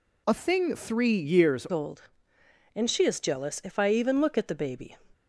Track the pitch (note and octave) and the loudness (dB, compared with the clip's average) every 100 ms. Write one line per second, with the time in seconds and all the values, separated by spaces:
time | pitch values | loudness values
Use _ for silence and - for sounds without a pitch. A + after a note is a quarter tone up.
0 | _ _ - A3+ - F#4 F4 - - A3+ | _ _ -2 -2 0 0 0 -4 -4 0
1 | A#3+ G#3+ C#3+ F3+ D#3+ B2+ - E3 D3 D3 | 2 0 2 4 6 2 -2 -4 -4 -10
2 | - _ _ _ _ _ _ G3+ A#3 - | -20 _ _ _ _ _ _ -4 -2 2
3 | E4+ - - C3+ C#3 - F#3+ - G3+ A3 | 0 2 -4 -4 -6 -8 -6 0 2 2
4 | A#3+ C4+ D4+ A#3+ G3+ D#3 C#3+ B2 - - | 2 2 2 0 -2 -6 -6 -6 -14 -18
5 | - _ | -20 _